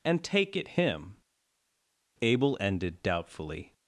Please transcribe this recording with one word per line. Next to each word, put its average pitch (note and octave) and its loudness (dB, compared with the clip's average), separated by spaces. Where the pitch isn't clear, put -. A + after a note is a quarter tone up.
And E3 2
take G3 0
it - -4
him...." G2 -2
Abel B2 4
ended F#2 -2
doubtfully. D#2+ -4